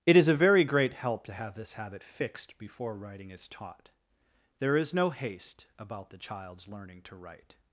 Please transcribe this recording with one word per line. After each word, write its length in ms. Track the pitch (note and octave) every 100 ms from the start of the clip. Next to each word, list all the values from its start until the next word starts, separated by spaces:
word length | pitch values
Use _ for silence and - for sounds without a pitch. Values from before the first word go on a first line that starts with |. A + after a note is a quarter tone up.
| -
It 100 | E3+
is 100 | D#3+
a 80 |
very 280 | D3 F3+ G3
great 300 | D3 C#3+ C3
help 340 | - B2+ A2
to 80 | -
have 240 | F#2+ G#2+ G2+
this 160 | G#2+
habit 320 | - G#2 G2
fixed 520 | - - - - - -
before 380 | G#2 - A#2+
writing 360 | G2+ G2+ G2 F#2+
is 180 | F#2 -
taught. 420 | - F#2+ - _ _ _ _ _ _ _ _
There 160 | C3+ D3
is 180 | D#3+
no 160 | F3+ F3+
haste 560 | C3+ B2+ F2+ - - - -
about 340 | G#2 G#2+ F#2+
the 80 | F2+
child's 500 | - G2+ F#2 F2 F#2+
learning 340 | G#2 F#2+ F2+
to 140 | F2 F#2
write. 400 | F2 E2 _ - _